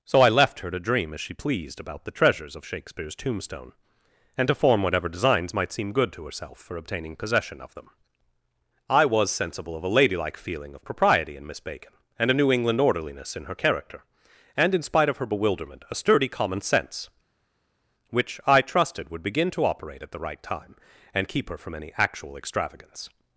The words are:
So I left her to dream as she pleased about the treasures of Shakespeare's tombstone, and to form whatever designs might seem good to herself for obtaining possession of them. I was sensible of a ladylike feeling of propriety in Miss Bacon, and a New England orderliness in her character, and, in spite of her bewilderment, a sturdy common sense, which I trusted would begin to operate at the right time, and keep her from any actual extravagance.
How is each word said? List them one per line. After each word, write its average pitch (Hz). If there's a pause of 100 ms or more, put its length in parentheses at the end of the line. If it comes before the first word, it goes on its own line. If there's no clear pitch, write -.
So 135
I 123
left 131
her 90
to 92
dream 87
as 76
she -
pleased 95
about -
the -
treasures 92
of 76
Shakespeare's -
tombstone, 82 (640)
and 123
to 143
form 117
whatever 87
designs 90
might 95
seem 101
good 117
to 80
herself -
for -
obtaining 80
possession 107
of 65
them. - (1000)
I 143
was 110
sensible 85
of 80
a 95
ladylike 90
feeling 73
of 71
propriety 85
in 69
Miss 73
Bacon, - (240)
and 117
a 127
New 139
England 117
orderliness 78
in 82
her 92
character, - (540)
and, 175
in 170
spite 151
of 135
her 131
bewilderment, 95
a -
sturdy 139
common 98
sense, - (1000)
which -
I 139
trusted 131
would 82
begin 147
to 160
operate 76
at -
the 82
right 76
time, - (380)
and 95
keep -
her 82
from 80
any 78
actual 80
extravagance. - (280)